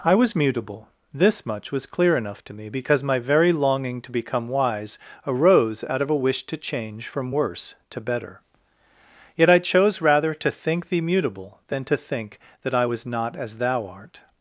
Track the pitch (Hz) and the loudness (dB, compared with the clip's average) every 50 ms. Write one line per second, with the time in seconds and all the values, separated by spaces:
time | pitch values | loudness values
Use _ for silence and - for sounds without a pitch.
0 | - 160 185 220 247 226 - 170 147 139 123 120 101 104 101 110 110 _ _ _ | 4 4 4 4 4 2 2 0 0 0 0 -2 -6 -8 -14 -14 -16 _ _ _
1 | _ _ - 135 175 214 214 - - 117 107 104 - - - 135 - - - - | _ _ -2 2 2 2 2 2 -4 -6 -8 -8 -8 -6 -6 -6 -6 -6 -2 0
2 | 175 175 165 131 110 101 101 - _ - 107 107 107 107 113 131 123 - 147 135 | 2 2 2 2 -2 -4 -10 -12 _ -16 -14 -14 -12 -8 -8 -8 0 2 2 2
3 | 135 139 131 127 117 127 143 156 165 175 170 151 143 135 131 135 135 127 123 123 | 2 0 -2 -2 0 2 4 4 4 4 4 2 2 2 2 0 -2 -6 -6 -8
4 | - - 120 120 113 - - 123 117 117 127 139 135 123 110 104 107 104 - - | -10 -4 -4 -4 -4 -2 -4 -4 -2 -2 -2 0 0 0 0 -4 -6 -8 -10 -10
5 | - - - - _ 147 127 127 151 180 190 156 117 110 110 - - - 135 131 | -12 -20 -20 -10 _ -4 -2 4 4 6 6 6 4 2 -2 -6 -6 -4 -2 -2
6 | 139 139 156 143 131 131 131 - - - 160 151 - - - 127 110 110 107 110 | 0 -2 -2 0 0 0 -2 -2 -6 -10 -10 -10 -8 -6 -6 -6 -6 -8 -10 -12
7 | 117 - - 143 127 127 127 147 143 98 90 - - - - _ _ _ - 120 | -14 -8 -8 -6 -6 -4 -2 -2 -2 -2 -4 -8 -10 -10 -12 _ _ _ -12 -8
8 | 107 110 120 120 - 95 95 - _ _ _ _ _ _ _ _ _ _ _ _ | -4 -4 -4 -4 -6 -10 -16 -20 _ _ _ _ _ _ _ _ _ _ _ _
9 | _ _ _ - - _ _ - 165 170 180 180 175 - - 185 196 214 202 - | _ _ _ -20 -20 _ _ 4 6 8 8 6 4 4 4 4 4 4 2 2
10 | 160 156 147 147 147 160 151 - - 143 - - - 160 165 175 170 - 185 170 | 4 4 4 4 4 0 -4 0 -2 -2 -2 0 -4 -2 -2 -2 -4 -2 -2 -2
11 | 165 165 180 190 165 123 98 98 95 98 - _ _ _ 139 135 131 - 151 139 | 0 0 0 0 0 -2 -4 -6 -14 -16 -18 _ _ _ -6 -6 -2 -2 -2 -2
12 | - - 143 120 110 104 - _ _ - _ _ _ 131 127 123 123 120 120 110 | -2 -6 -6 -6 -6 -8 -14 _ _ -20 _ _ _ -2 0 2 2 2 0 -4
13 | - 123 120 117 113 120 - 165 131 110 107 110 123 123 131 123 107 95 90 95 | -4 -4 -4 -4 -4 -4 -6 -8 -8 -8 -4 -2 0 0 0 -2 -4 -6 -12 -16
14 | - - - - _ _ _ _ | -20 -20 -20 -20 _ _ _ _